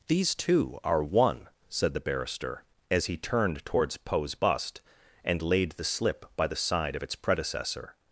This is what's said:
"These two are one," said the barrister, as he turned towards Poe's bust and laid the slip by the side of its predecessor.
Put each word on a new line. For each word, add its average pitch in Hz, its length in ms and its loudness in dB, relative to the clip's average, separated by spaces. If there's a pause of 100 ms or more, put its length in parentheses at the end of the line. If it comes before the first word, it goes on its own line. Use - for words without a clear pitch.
"These 175 280 2
two 147 480 2
are 82 200 2
one," 85 460 2 (200)
said 82 240 0
the 69 60 -4
barrister, 65 640 -4 (260)
as 90 160 2
he 87 120 -4
turned 98 480 0
towards 78 320 0
Poe's 76 360 -2
bust - 460 0 (440)
and 85 180 0
laid 87 300 2
the 85 120 -10
slip - 400 -2 (120)
by 80 100 2
the 76 100 -4
side 76 400 -2
of 73 80 -4
its - 140 -8
predecessor. - 800 -4 (160)